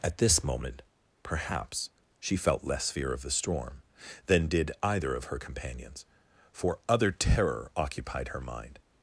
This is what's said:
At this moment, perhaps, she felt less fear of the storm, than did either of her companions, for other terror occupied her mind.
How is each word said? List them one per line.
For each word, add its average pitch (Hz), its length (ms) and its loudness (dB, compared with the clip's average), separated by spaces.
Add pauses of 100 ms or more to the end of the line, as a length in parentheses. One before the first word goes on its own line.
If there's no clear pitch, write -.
At - 140 -2
this - 260 4
moment, 62 380 -4 (400)
perhaps, - 680 -4 (300)
she - 160 0
felt 80 280 2
less 69 280 -2
fear 67 240 -2
of 64 80 -6
the 67 100 -8
storm, 69 520 -2 (440)
than 85 200 6
did 80 240 2 (100)
either 90 340 0
of 65 100 -6
her - 140 -6
companions, - 680 -10 (480)
for - 340 0
other 113 240 4
terror 78 640 2
occupied - 540 -4
her - 100 -8
mind. 60 400 -10 (240)